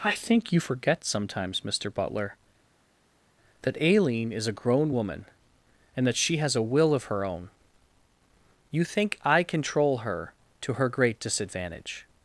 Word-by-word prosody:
I 210 -1 +4
think 230 0 +1
you 175 - +5
forget 145 0 0
sometimes, 95 -3 -3
Mister - - -2
Butler, - - -4 1.3
that 130 +3 -3
Aileen 130 - +4
is 110 0 -3
a 115 - -1
grown 130 +7 +1
woman, 115 -7 -3 0.7
and 130 -1 +1
that 120 - +1
she 170 - +3
has 150 -3 +1
a 115 - +2
will 145 +6 +4
of 125 - -2
her 100 -2 -3
own. 90 -1 -6 1.2
You 165 +3 +1
think 210 +3 -1
I 155 +4 +6
control 150 -4 +1
her 110 -3 -6 0.3
to - - -3
her 130 +2 +1
great 120 -3 +1
disadvantage. 95 -5 -5
130 Hz, 150 wpm, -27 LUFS, 110-155 Hz, 1.3 s, I